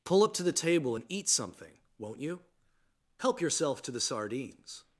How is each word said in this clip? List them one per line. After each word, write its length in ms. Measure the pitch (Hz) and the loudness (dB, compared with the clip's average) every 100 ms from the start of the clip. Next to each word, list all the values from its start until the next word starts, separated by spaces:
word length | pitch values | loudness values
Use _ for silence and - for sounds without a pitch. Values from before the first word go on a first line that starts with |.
Pull 200 | - 190 | 6 6
up 120 | 214 | 6
to 80 | 208 | 4
the 100 | 180 | 0
table 420 | - 160 170 131 | 0 2 2 2
and 120 | 117 117 | -4 -6
eat 200 | 190 196 | -6 0
something, 460 | - 101 82 80 - _ _ | 0 -2 -10 -20 -20 _ _
won't 220 | 107 113 | -12 -8
you? 200 | 147 175 _ _ _ _ _ _ _ _ | -8 -8 _ _ _ _ _ _ _ _
Help 200 | 254 - | -2 0
yourself 420 | 165 - 151 127 | 0 0 0 -2
to 80 | - | -6
the 80 | 120 | -4
sardines." 880 | - 120 107 123 113 - - - _ | -4 -4 -4 -6 -8 -14 -18 -18 _